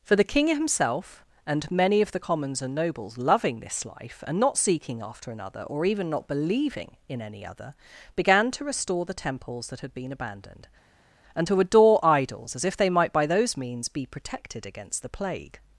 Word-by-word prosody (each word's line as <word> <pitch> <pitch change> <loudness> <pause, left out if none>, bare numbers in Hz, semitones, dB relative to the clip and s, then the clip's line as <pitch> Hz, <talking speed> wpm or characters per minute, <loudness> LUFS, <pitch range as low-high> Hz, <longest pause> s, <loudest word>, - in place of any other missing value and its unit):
For 210 - +4
the 205 - +6
king 290 +7 +2
himself, 315 -1 0 0.2
and 150 0 -3
many 185 +3 +4
of 210 - -2
the 185 - -4
commons 140 -7 -3
and 130 +1 -6
nobles, 125 - -4
loving 140 - +2
this - - -6
life, - - -16
and 165 +7 -2
not 275 +2 +3
seeking 150 - +1
after 120 +3 -12
another, 100 -4 -12
or 150 +4 -4
even 195 -4 0
not 145 - -4
believing 195 - -2 0.2
in 130 -5 -8
any 105 -1 -13
other, - - -14 0.4
began 200 +6 +5
to 290 - -7
restore 190 -11 -2
the 190 - -7
temples 125 -6 -8
that 130 -2 -12
had 135 -2 -12
been 130 +1 -10
abandoned, 115 -7 -12 0.7
and 165 +1 0
to 195 +1 +2
adore 220 +1 +7
idols, 130 -6 +2
as 125 - -3
if 190 - -2
they 200 -3 +3
might 175 -2 +3
by 150 -1 +3
those 200 - +1
means 120 -2 -6
be 140 -4 -7
protected - - -12
against - - -7
the - - -12
plague. - - -8
160 Hz, 195 wpm, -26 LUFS, 130-195 Hz, 0.7 s, adore